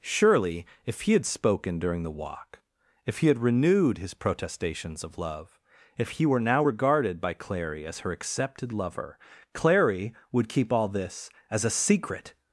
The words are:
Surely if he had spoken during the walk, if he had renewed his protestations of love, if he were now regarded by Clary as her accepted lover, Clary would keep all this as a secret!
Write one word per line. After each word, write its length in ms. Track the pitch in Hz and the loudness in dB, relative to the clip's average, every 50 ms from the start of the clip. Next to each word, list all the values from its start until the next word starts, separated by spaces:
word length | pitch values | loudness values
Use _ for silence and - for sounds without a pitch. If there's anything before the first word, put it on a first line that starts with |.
Surely 640 | - - - - 214 220 208 139 95 87 82 85 82 - - _ _ | -8 -6 0 4 6 6 6 6 2 0 -4 -6 -10 -14 -20 _ _
if 160 | - 110 - | -8 -8 -2
he 120 | - 208 220 | 2 4 4
had 120 | 208 - | 4 2
spoken 540 | - - - - 113 101 90 - 95 87 82 | 0 -6 0 2 2 2 2 0 -4 -4 -2
during 240 | 85 87 85 87 82 | -2 -2 -2 -2 -4
the 80 | 82 | -6
walk, 480 | 78 76 76 73 76 - - _ - _ _ _ _ _ _ _ _ _ _ | -6 -8 -8 -8 -8 -12 -14 _ -20 _ _ _ _ _ _ _ _ _ _
if 140 | - - - | -8 -4 2
he 80 | 160 | 2
had 120 | 156 139 117 | 2 4 4
renewed 580 | 117 120 120 123 143 170 190 202 180 131 95 | 2 2 4 4 4 4 4 4 4 2 2
his 160 | 82 90 92 - | 0 -6 -12 -12
protestations 920 | _ - 104 90 - - 80 - - 92 85 78 - - 85 78 76 - | _ -2 -2 -2 -2 -6 -10 -6 -6 -6 -6 -4 -6 -10 -10 -10 -10 -12
of 140 | 82 - | -12 -8
love, 420 | - 85 80 78 78 78 - _ _ _ _ _ - - _ _ | -8 -6 -6 -6 -10 -12 -16 _ _ _ _ _ -20 -20 _ _
if 140 | - 117 - | -4 -4 -4
he 140 | - - 160 | 0 0 2
were 140 | 151 135 123 | 2 2 2
now 240 | 113 113 123 143 | 2 2 2 4
regarded 580 | 151 147 113 107 131 135 147 151 127 98 87 82 | 4 2 2 2 2 2 4 4 2 0 -2 -2
by 140 | - 90 85 | -4 -4 -4
Clary 520 | _ - - 101 90 85 80 76 78 76 | _ -8 -6 -4 -4 -4 -4 -6 -8 -8
as 140 | 80 82 - | -10 -12 -8
her 120 | - 92 | -6 -6
accepted 600 | 85 - - - - - 131 135 _ - 127 120 | -6 -6 -8 -8 -4 -4 -4 -4 _ -10 -10 -6
lover, 480 | 113 104 95 87 - - 76 73 - _ - - - - - _ _ | -4 -4 -4 -4 -6 -8 -10 -10 -12 _ -20 -20 -20 -20 -20 _ _
Clary 600 | - - 160 180 202 175 120 95 90 98 113 - - _ _ | 0 2 4 6 6 4 2 2 -2 -6 -8 -8 -14 _ _
would 180 | - 123 117 113 | 0 0 0 2
keep 220 | - 139 123 113 | 0 0 2 2
all 160 | 123 113 110 | 2 2 2
this 420 | 98 101 101 92 82 - - - - _ _ _ _ | 2 -2 -4 -4 -4 -8 -14 -16 -18 _ _ _ _
as 140 | 110 110 113 | -2 0 0
a 60 | 113 | 0
secret! 640 | - - - - 208 202 - - 95 92 _ - _ _ _ _ | 0 0 2 2 2 2 2 -6 -8 -10 _ -16 _ _ _ _